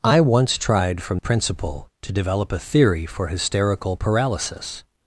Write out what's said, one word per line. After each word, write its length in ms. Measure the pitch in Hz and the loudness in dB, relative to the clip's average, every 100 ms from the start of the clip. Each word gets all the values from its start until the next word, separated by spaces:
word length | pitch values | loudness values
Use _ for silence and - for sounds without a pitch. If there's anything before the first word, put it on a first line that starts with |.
I 160 | 226 156 | 4 4
once 380 | 147 117 131 - | 6 4 2 0
tried 420 | - 104 90 90 | 0 2 2 -4
from 220 | - | -4
principle 720 | 90 - 117 - 90 80 71 - _ | -6 0 -2 0 -4 -6 -8 -12 _
to 100 | - | -6
develop 400 | 98 92 98 101 | -4 -2 -2 -2
a 80 | 95 | -6
theory 460 | - 151 123 82 | 0 4 6 4
for 220 | 82 - 87 | -4 -6 -4
hysterical 680 | 87 - 101 101 98 95 | -4 -2 0 0 0 -4
paralysis. 880 | 90 110 107 131 101 - - - - _ _ | -2 0 0 0 -2 -6 -10 -14 -14 _ _